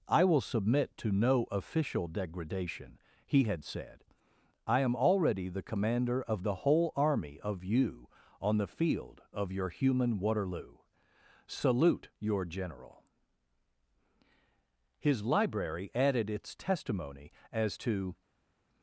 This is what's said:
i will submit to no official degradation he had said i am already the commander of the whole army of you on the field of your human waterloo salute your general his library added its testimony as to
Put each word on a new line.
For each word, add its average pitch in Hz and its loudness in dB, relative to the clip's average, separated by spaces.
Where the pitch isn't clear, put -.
i 135 6
will 170 4
submit 117 0
to 107 -2
no 120 4
official 101 -2
degradation 85 -6
he 135 4
had 92 -2
said 62 -10
i 117 2
am 127 2
already 127 2
the 92 -4
commander 120 0
of 104 -2
the 98 0
whole 160 2
army 120 0
of 101 -4
you 95 0
on 107 2
the 104 0
field 87 -2
of 101 -4
your 95 -2
human 127 2
waterloo 92 -2
salute 135 2
your 104 0
general 80 -8
his 131 0
library 104 -2
added 123 0
its - -6
testimony 76 -4
as 110 -2
to 98 -2